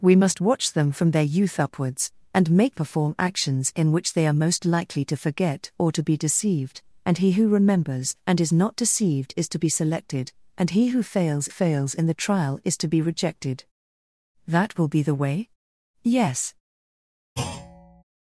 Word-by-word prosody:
We 185 -1 +7
must 185 -3 +4
watch 245 +8 +2
them 150 -3 +2
from 165 +4 +1
their 155 -2 +2
youth 185 +3 0
upwards, 135 -2 -2 0.2
and 185 -3 +4
make 205 +7 +3
perform 150 0 -3
actions 140 -8 0
in 160 -2 +2
which 170 +3 0
they 160 -3 +2
are 150 0 +2
most 170 +4 +1
likely 170 -4 0
to 150 - -3
forget 155 +1 -3
or 170 -2 +1
to 160 +1 -2
be 155 0 +1
deceived, 155 -2 0 0.2
and 175 -2 +1
he 190 0 +4
who 220 +3 +4
remembers 175 -11 +2
and 180 -1 +2
is 170 -1 +1
not 190 +6 +2
deceived 180 - +1
is 165 -2 -2
to 175 - -5
be 165 - +1
selected, 155 -4 -2 0.3
and 180 -2 0
he 230 +7 +3
who 245 -1 +1
fails 155 -8 -1
fails 140 -7 -1
in 165 - -1
the 165 - +2
trial 165 -8 -1
is 180 -5 0
to 170 - -2
be 165 0 +2
rejected. 160 -5 -4 0.8
That 170 +6 0
will 165 -3 +1
be 155 0 +1
the 150 0 0
way? 145 - -3 0.5
Yes. 235 - +1
165 Hz, 175 wpm, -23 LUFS, 150-185 Hz, 0.8 s, We